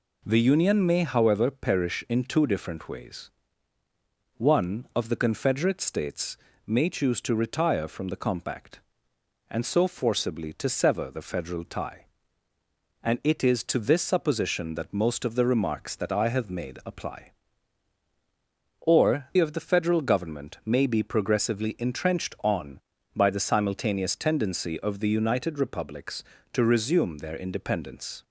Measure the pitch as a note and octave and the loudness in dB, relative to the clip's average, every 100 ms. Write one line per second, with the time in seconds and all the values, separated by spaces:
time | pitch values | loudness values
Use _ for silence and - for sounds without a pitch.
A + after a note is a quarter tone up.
0 | _ _ G2+ A2+ A#2+ D3 F3+ G#3 F3+ F3 | _ _ 2 4 6 4 4 4 2 2
1 | D#3+ B2 A2+ G#2 B2 C#3 C3 F#2+ F2 - | 2 4 4 4 0 -2 0 0 0 -4
2 | - A#2+ B2+ D#3 C#3+ F#2+ - E2 - B1+ | -2 -2 0 0 2 0 -4 -10 -10 -12
3 | A#1 - - _ _ _ _ _ _ _ | -12 -18 -20 _ _ _ _ _ _ _
4 | _ _ _ _ B2 D3 F2+ G#2+ B2+ - | _ _ _ _ 2 4 2 -6 -4 -4
5 | A2+ A#2 A#2 G#2+ C3+ C3+ F3+ F#3 - - | -2 0 0 2 0 0 -2 -2 -6 -4
6 | D2 - - - _ _ - A2+ E3+ - | -6 -6 -10 -12 _ _ -2 0 0 0
7 | C3+ A#2+ - A2 A2+ - E3+ G2 D#2 - | 0 0 0 0 0 0 0 0 -2 -6
8 | F#2+ F#2 A#2 F2+ - - - - _ _ | -6 -4 -4 -2 -6 -10 -14 -20 _ _
9 | _ _ _ _ _ A2+ A#2+ E3+ F3+ - | _ _ _ _ _ -6 0 2 0 0
10 | B2 G#2 F#2+ D#2+ D#2 - C3+ - E3 F#2+ | 0 0 -2 -6 -8 -4 -4 2 2 2
11 | C2+ D#2 - F#2 E2 E2+ F2 - D#2+ - | -4 -8 -6 -6 -4 -8 -6 -8 -8 -10
12 | _ _ _ _ _ _ _ _ _ _ | _ _ _ _ _ _ _ _ _ _
13 | A#2 A#2+ D3+ D#3 B2+ B2 - C3 G#2+ E3+ | -2 0 0 2 2 2 0 -2 2 2
14 | - F#3 - A2 F#2 - E2 D#2+ E2 G2+ | 2 0 0 0 -2 -2 -6 -6 -4 0
15 | A2+ - A#2+ A#2+ B2 A#2+ F2+ D2+ - - | 0 0 -4 0 2 2 0 -2 -8 -8
16 | F2 G2 A2+ B2+ G#2 F2+ C#2 C2 - - | -2 0 0 0 -4 -6 -8 -10 -14 -10
17 | D2+ - - _ _ _ _ _ _ _ | -10 -10 -20 _ _ _ _ _ _ _
18 | _ _ _ _ _ _ _ _ - E3 | _ _ _ _ _ _ _ _ 4 6
19 | G#2 C#3 - F#3 D#3 D3+ - F3 E3 F3 | 6 2 0 0 2 -2 0 2 4 0
20 | B2+ G2 E2+ D2 D2 - - B2+ C3+ A2+ | 4 2 2 -8 -10 -10 0 2 2 0
21 | G#2+ A2+ G2+ G#2+ - G2+ G#2+ - A#2+ B2 | 0 -2 2 0 0 -2 -4 -2 -4 0
22 | F#3 F3+ - - G#2+ F#2+ C#2+ C2+ _ _ | 0 0 -4 -2 0 0 -4 -16 _ _
23 | _ - G2+ G2 - G#2+ G2+ G2 A2+ G2 | _ 2 2 2 0 2 0 -2 -2 -2
24 | F#2 - D#3 D#3 G2+ F#2 F2+ D#2+ G#2 G2+ | -2 -2 -2 0 -2 -2 -6 -4 -4 -2
25 | G#2 A2 A2 B2+ E3 C#3+ C#3 - D#2 D2 | 0 0 0 0 -4 -4 -4 -4 -8 -10
26 | - - - - _ - A#2 A#2 A2+ E3+ | -10 -14 -14 -20 _ 0 4 2 2 0
27 | G#2 D2+ D#2 D#2+ F#2 G2 - F#2 D2+ A#1+ | 0 -4 -8 -6 -6 -6 -4 -4 -4 -12
28 | - - _ | -14 -14 _